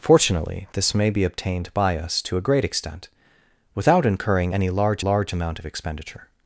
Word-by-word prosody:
Fortunately 95 - +4
this 100 +1 +1
may 105 +1 +3
be 100 -2 0
obtained 90 0 -4
by 95 -3 +2
us 85 +2 -2
to - - -5
a 90 - -1
great 135 +6 +2
extent - - -5 0.7
without 160 - +4
incurring 95 -3 0
any 95 -2 0
large 100 +1 0
large 100 +1 0
amount 85 -2 -4
of - - -15
expenditure. 80 0 -10
95 Hz, 175 wpm, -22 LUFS, 90-105 Hz, 0.7 s, Fortunately